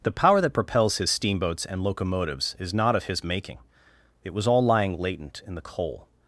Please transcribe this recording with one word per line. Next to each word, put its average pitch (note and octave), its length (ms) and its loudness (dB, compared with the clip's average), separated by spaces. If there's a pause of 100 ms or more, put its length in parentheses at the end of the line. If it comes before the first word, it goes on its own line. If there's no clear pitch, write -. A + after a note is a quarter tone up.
The A2 80 0
power F#3+ 300 6
that D#3+ 100 0
propels A2 460 2
his F#2 120 -2
steamboats F2+ 560 0
and F#2 180 -4
locomotives F#2 760 -2
is F#2 140 -6
not A2 220 2
of F#2+ 100 -2
his F2+ 180 -4
making; F2 340 -6 (680)
it F2 100 -10
was G2+ 140 -2
all B2 160 6
lying G#2+ 340 2
latent E2 480 -6
in F#2 100 -8
the E2 60 -8
coal. D#2 500 -8 (200)